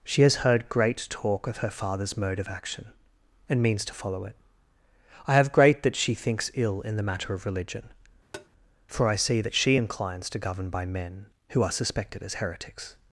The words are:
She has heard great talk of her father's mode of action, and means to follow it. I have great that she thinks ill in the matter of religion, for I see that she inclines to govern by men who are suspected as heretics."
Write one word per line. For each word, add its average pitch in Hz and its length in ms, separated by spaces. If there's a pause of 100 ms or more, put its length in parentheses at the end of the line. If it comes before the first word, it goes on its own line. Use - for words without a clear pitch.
She - 200
has 139 140
heard 120 320
great 113 400
talk - 360
of 110 120
her 110 120
father's 98 480
mode 98 220
of 95 80
action, - 440 (560)
and 127 140
means 110 240
to - 80
follow 95 320
it. 104 100 (920)
I 139 60
have 135 180
great 147 300
that 127 140
she - 180
thinks - 400
ill 107 280
in 110 140
the 104 80
matter 98 300
of 92 120
religion, 92 440 (960)
for - 200
I 107 80
see 113 260
that 110 140
she 135 220
inclines 101 560
to - 80
govern 95 320
by 90 160
men 92 400 (240)
who 123 120
are 90 100
suspected - 500
as 90 140
heretics." - 640 (180)